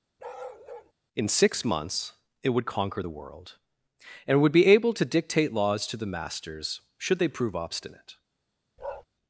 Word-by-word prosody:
In - - -1
six - - +3
months - - -3 0.3
it 135 - +1
would 125 -1 -1
conquer 100 0 -4
the 90 - -8
world, 75 -2 -16 0.7
and 135 +1 +4
would 155 0 +5
be 175 +3 +7
able 230 +4 +7
to 185 -6 -1
dictate 155 -5 0
laws 105 0 0
to 120 - -7
the 110 -4 -7
masters 80 -1 -7 0.2
should 185 0 0
they 175 -3 +2
prove 120 -6 -5
obstinate. 85 -1 -9
120 Hz, 140 wpm, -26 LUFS, 100-165 Hz, 0.7 s, be